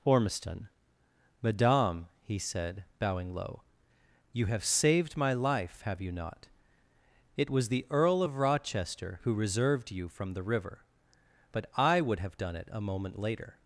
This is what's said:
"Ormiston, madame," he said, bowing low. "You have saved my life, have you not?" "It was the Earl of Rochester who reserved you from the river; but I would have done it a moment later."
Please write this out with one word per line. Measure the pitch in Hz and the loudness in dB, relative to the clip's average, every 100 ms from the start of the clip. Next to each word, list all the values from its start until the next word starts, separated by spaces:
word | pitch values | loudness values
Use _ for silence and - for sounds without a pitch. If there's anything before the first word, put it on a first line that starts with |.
"Ormiston, | - 131 101 - - 85 113 _ _ _ _ _ _ _ | 6 4 4 -2 -8 -10 -12 _ _ _ _ _ _ _
madame," | 117 104 120 139 107 85 85 _ | -2 4 6 6 2 -2 -10 _
he | - 101 | -8 -6
said, | - 92 85 92 - _ | -4 -4 -4 -6 -16 _
bowing | 104 92 90 | -2 -2 -4
low. | 90 - - _ _ _ _ _ _ _ | -6 -8 -12 _ _ _ _ _ _ _
"You | 117 104 | -2 0
have | 110 | 0
saved | - - 151 165 160 | 2 4 6 4 2
my | 156 135 | 0 0
life, | 127 131 131 87 - | 2 0 0 -4 -8
have | 113 92 | -8 -6
you | 95 | -6
not?" | 87 82 - - _ _ _ _ _ _ _ _ - | -6 -8 -10 -20 _ _ _ _ _ _ _ _ -4
"It | 143 | 0
was | 135 117 | 0 0
the | 127 - | -2 0
Earl | 143 170 185 | 2 4 4
of | 175 135 | 0 0
Rochester | 135 143 - 104 85 - 92 92 | 2 2 0 -4 -4 -6 -10 -4
who | 120 | -2
reserved | 107 107 101 131 139 - | 0 0 2 2 2 -2
you | 92 | -8
from | 87 - 95 | -8 -6 -6
the | 92 | -6
river; | 92 117 92 - _ _ _ _ _ _ _ | -2 -2 -2 -14 _ _ _ _ _ _ _
but | 113 - | -8 -6
I | - 143 175 | 0 4 4
would | 139 101 | 2 0
have | 95 - | -4 -6
done | 92 | -6
it | 82 - | -6 -8
a | 110 | -6
moment | 101 95 95 101 | -4 -4 -6 -4
later." | 104 110 - - | -4 -4 -8 -16